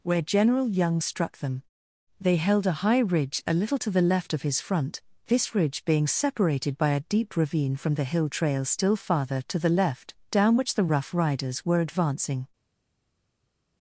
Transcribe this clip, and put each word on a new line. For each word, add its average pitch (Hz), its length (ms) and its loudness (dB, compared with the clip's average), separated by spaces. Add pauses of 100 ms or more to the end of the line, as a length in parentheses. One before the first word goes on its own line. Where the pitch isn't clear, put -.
Where 175 200 0
General 240 440 2
Young 175 320 2
struck - 420 -4
them 131 240 -4 (580)
they 180 160 4
held 196 300 2
a 170 160 -2
high 226 160 4
ridge 175 460 0
a - 80 -2
little 214 260 0
to 214 120 -4
the 180 100 2
left 180 320 0
of 151 80 -4
his 143 200 -2
front, 151 400 -4 (260)
this - 280 0
ridge 160 300 0
being 151 220 2
separated 151 680 0
by 151 120 0
a 143 160 -2
deep 214 320 -2
ravine 143 400 0
from 151 180 -2
the 139 100 -2
hill 156 240 0
trail 139 380 -2
still 196 300 0
farther 135 540 -2
to 175 100 -4
the 160 100 2
left, 170 460 0 (160)
down 214 240 4
which 254 200 -2
the 196 100 2
Rough 151 300 -2
Riders 139 500 -2
were 170 160 2
advancing. 143 680 -2 (1500)